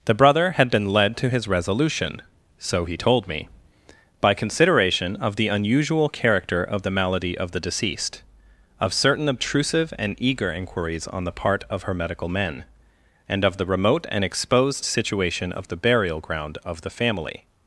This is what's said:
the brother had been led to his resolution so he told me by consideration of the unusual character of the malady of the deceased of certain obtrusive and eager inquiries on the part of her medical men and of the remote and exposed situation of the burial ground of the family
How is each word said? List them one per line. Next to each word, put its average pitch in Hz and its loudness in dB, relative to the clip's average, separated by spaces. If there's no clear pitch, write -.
the 113 2
brother 143 6
had 131 2
been 104 2
led 101 4
to 131 -2
his 113 -2
resolution 98 -2
so 87 -2
he 82 -4
told 117 2
me 78 -8
by 104 6
consideration 104 2
of 113 -2
the 107 0
unusual 139 2
character 95 0
of 98 -4
the 95 0
malady 92 0
of 90 -6
the 87 -4
deceased - -4
of - 0
certain 143 2
obtrusive 147 -2
and 101 -2
eager 117 0
inquiries 82 -4
on 92 -6
the 87 -4
part 101 0
of 98 -4
her 98 -4
medical 85 -4
men 90 -4
and 101 0
of 95 2
the 95 -2
remote 98 2
and 101 0
exposed 127 0
situation 92 -2
of - -8
the 87 -8
burial 95 2
ground 76 -8
of 85 -8
the - -8
family 101 -4